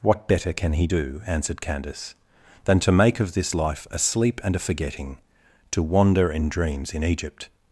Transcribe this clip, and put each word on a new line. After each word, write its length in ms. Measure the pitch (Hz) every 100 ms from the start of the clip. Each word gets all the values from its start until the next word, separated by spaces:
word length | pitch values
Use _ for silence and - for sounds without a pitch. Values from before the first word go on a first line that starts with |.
"What 260 | 104 104 -
better 240 | 92 87
can 200 | 87 85
he 140 | 78 82
do," 360 | 87 69 71 -
answered 340 | 80 - -
Candace, 560 | - 71 69 - - - _ _ _ -
"than 160 | - 95
to 120 | -
make 280 | 92 113 120
of 140 | 98
this 200 | 95 87
life 360 | 85 78 73 -
a 80 | -
sleep 420 | - 117 120 120
and 100 | 101
a 60 | 90
forgetting, 580 | - 123 73 - 69 67 _ _ _ _ _
to 100 | -
wander 480 | 80 95 98 95 90
in 180 | 78 78
dreams 460 | 90 82 71 69
in 80 | 78
Egypt?" 460 | 82 85 76 _ - _ _